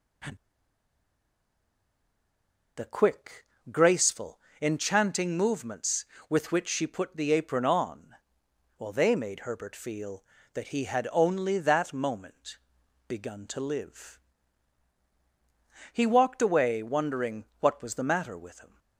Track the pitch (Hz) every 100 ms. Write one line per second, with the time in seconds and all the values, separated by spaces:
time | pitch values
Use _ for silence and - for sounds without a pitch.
0 | _ _ - - _ _ _ _ _ _
1 | _ _ _ _ _ _ _ _ _ _
2 | _ _ _ _ _ _ _ - 110 -
3 | 202 - - - _ _ - 147 170 175
4 | - - 87 - _ _ 151 156 - 202
5 | 208 - 180 170 208 196 120 101 - -
6 | - - - 156 - 175 175 - 156 -
7 | 185 160 147 156 156 131 127 175 110 73
8 | - - _ _ _ _ _ _ 107 104
9 | 190 220 107 98 - 110 101 - 123 107
10 | 104 98 _ _ _ - - 147 127 127
11 | 113 170 170 190 190 196 147 156 175 135
12 | 139 110 92 _ - - _ _ _ _
13 | _ 113 117 104 101 135 139 143 90 -
14 | - - _ _ _ _ _ _ _ _
15 | _ _ _ _ _ _ _ - - -
16 | 233 240 254 - 220 165 123 110 113 143
17 | 151 131 120 110 - _ 143 - 117 -
18 | 131 175 131 90 87 - - _ _